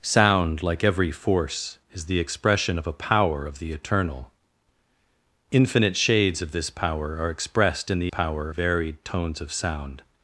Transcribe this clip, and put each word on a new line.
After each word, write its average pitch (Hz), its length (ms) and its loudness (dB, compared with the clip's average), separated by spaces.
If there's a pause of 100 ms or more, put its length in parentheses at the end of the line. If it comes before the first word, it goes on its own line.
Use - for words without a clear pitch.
Sound, 95 600 4
like 85 200 -2
every 92 280 2
force, - 640 -2 (140)
is 82 160 -12
the 92 120 0
expression 95 600 0
of 80 80 -6
a 82 60 -6
power 82 540 0
of 73 120 -10
the 80 140 -8
Eternal. 78 600 -4 (1200)
Infinite 117 440 4
shades 104 460 2
of 78 100 -6
this 82 180 -4
power 78 500 -4
are 82 100 0
expressed - 600 0
in 92 100 0
the 90 120 -2
power 78 480 -4
varied 82 560 -2
tones 85 360 -4
of 78 120 -10
sound. 73 480 -6 (220)